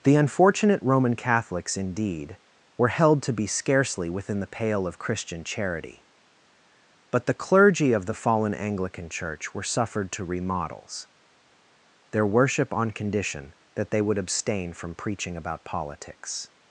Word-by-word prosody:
The 140 +1 +7
unfortunate 190 - +5
Roman 130 -2 +3
Catholics, 115 -8 0
indeed, 95 -5 -5 0.4
were 120 - +4
held 155 +1 +5
to - - -1
be 105 -1 -2
scarcely 115 -4 +1
within 100 +3 -5
the 95 - -5
pale 105 -5 -2
of 85 - -8
Christian 85 -2 -5
charity. - - -6 1.0
But - - 0
the - - +2
clergy 185 -9 +6
of 105 -5 0
the 110 - -3
fallen 110 -2 +1
Anglican 95 -4 -5
Church - - -7
were - - -7
suffered 100 -4 -2
to 100 - -5
remodels 90 -5 -5 1.0
their 105 -1 +2
worship 125 +3 +3
on 115 +1 0
condition 100 -10 -4 0.2
that - - -4
they 110 - +2
would 105 0 +1
abstain 95 -1 -2
from 85 0 -10
preaching 90 -2 -6
about 80 - -8
politics. 75 -1 -8
105 Hz, 145 wpm, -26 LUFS, 90-120 Hz, 1.0 s, The